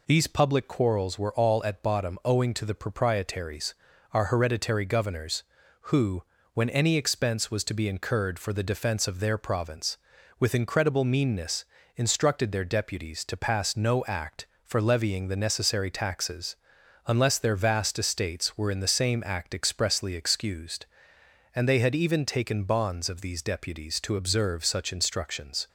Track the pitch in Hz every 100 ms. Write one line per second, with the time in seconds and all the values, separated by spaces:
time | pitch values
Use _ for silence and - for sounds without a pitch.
0 | - 160 - - 143 139 - - 123 107
1 | 95 95 104 - 113 110 107 101 110 104
2 | 92 92 - 127 123 113 104 98 107 -
3 | 120 107 92 92 82 76 - - _ _
4 | _ 110 101 120 123 117 - 107 98 117
5 | 104 85 80 - _ _ _ _ - 151
6 | 107 90 - _ _ - 117 139 160 160
7 | 135 - 123 110 - 107 - 107 104 95
8 | - 113 95 85 - 101 98 101 117 110
9 | - 90 107 107 - 92 82 80 - -
10 | _ - - _ 123 123 117 156 151 135
11 | 127 135 135 101 80 - - - _ -
12 | 117 - 151 - 113 98 90 107 - 92
13 | 80 80 - 95 - 110 95 110 113 123
14 | 120 92 73 - - _ _ 120 107 120
15 | 110 95 92 95 107 - 104 107 95 -
16 | 101 90 - 85 - - _ _ - _
17 | - 117 131 - 117 101 113 110 101 -
18 | - - 92 85 - - 104 98 95 -
19 | 127 117 98 90 - 95 - - 107 -
20 | 98 87 - - 107 85 80 - - _
21 | - - _ _ _ 127 123 135 123 147
22 | 170 160 135 131 117 107 95 113 107 87
23 | 85 87 95 85 - 87 - 78 78 -
24 | - 101 90 110 101 85 - 95 - 92
25 | - - 80 - 73 - -